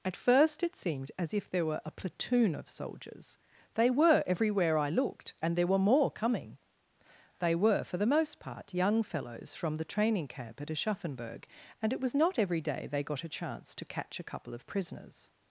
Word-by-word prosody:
At 185 -1 -3
first 300 - +5
it 345 +1 0
seemed 140 -6 -4
as 170 -4 -3
if 205 -2 -2
there 180 -2 +1
were 155 -1 -2
a 155 - -6
platoon 205 +2 +1
of - - -10
soldiers: - - -10 0.4
they 235 +3 +5
were 310 +5 +6
everywhere 180 -3 +2
I 150 -2 +2
looked, 255 - -2
and 170 +1 +1
there 175 0 +3
were 190 +1 +4
more 245 +9 +5
coming! 235 +2 -2 0.8
They 170 -2 +2
were, 205 +5 +4
for 180 - -5
the 210 +6 +2
most 310 0 +2
part, 200 - -11
young 200 +5 +3
fellows 135 - -7
from 155 -2 -3
the 160 +1 -4
training 210 -4 +1
camp 120 -2 -11
at 145 +2 -7
Aschaffenburg, 150 - -4 0.4
and 220 +3 +2
it - - -4
was 255 0 -1
not 330 +6 +3
every 180 -6 +1
day - - -4
they 145 0 -2
got 150 +1 -4
a 165 - -7
chance - - -7
to - - -6
catch - - -6
a - - -9
couple - - -9
of 120 - -14
prisoners. 195 -2 -6
185 Hz, 200 wpm, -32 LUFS, 155-230 Hz, 0.8 s, were